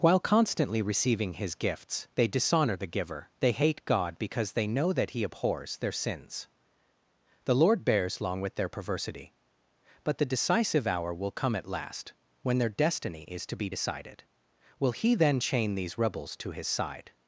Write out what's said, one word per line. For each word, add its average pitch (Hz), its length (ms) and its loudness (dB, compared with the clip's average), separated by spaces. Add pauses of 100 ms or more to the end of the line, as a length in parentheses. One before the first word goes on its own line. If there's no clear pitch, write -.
While 170 180 6
constantly 170 640 2
receiving 101 520 0
His 92 200 -4
gifts, - 600 -4
they 120 120 4
dishonor 127 480 2
the 92 120 -6
Giver; 82 420 -6 (100)
they 127 120 4
hate 151 340 0
God 90 320 0
because 110 360 -2
they 113 120 0
know 131 260 0
that 131 200 0
He 117 120 -2
abhors 87 540 -2
their 107 140 -2
sins. - 560 -6 (1000)
The 131 80 2
Lord 160 320 4
bears 98 340 2
long 95 220 -2
with 95 140 -4
their 95 120 0
perversity; 87 680 -6 (680)
but - 140 -2
the 151 80 2
decisive 143 600 0
hour 87 260 0
will 92 160 -2
come 120 260 0
at 87 140 -6
last, - 440 -8 (280)
when 127 160 2
their 120 100 2
destiny 104 600 -2
is 90 180 -8
to - 100 -6
be 98 140 -4
decided. - 560 -8 (560)
Will 131 140 2
He 233 240 2
then 147 240 4
chain 107 340 0
these 92 240 -4
rebels 90 380 -2
to 92 160 -6
His 82 160 -6
side? 78 420 -6 (180)